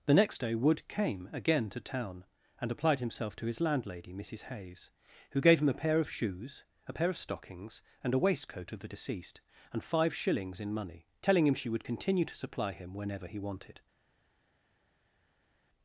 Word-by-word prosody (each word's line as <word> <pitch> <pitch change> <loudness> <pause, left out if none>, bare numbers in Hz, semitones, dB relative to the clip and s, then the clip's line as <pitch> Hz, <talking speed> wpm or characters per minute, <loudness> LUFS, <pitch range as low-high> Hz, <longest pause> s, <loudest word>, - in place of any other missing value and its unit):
The 145 - +9
next 205 +4 +6
day 115 -3 0
Wood 150 +7 +3
came 100 - -2
again 150 -10 +2
to - - -7
town, 95 -9 -6 0.3
and 120 - -2
applied 145 +2 +3
himself 115 -3 -4
to - - -7
his 115 +6 -3
landlady, 105 - -1
Missus 105 +3 -9
Hayes, 90 -3 -11 0.4
who 135 - +1
gave 165 -1 +9
him 145 - +6
a 130 - 0
pair 160 0 +3
of 160 - 0
shoes, 115 +5 -5 0.2
a - - -7
pair 170 +2 +2
of 185 - -3
stockings 95 +4 -8 0.2
and 125 - 0
a 130 - +5
waistcoat 145 - 0
of - - -8
the - - -9
deceased, - - -7 0.3
and - - -4
five 165 0 +2
shillings 95 -1 -1
in 105 0 -4
money, 85 -6 -7
telling 185 -5 +6
him 145 - +6
she 130 -2 -3
would 115 0 -2
continue 175 +9 +1
to - - -10
supply 105 -6 -3
him 90 -1 -12
whenever 100 -2 -6
he 105 +2 -8
wanted. 100 -1 -8
115 Hz, 185 wpm, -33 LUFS, 100-150 Hz, 0.4 s, The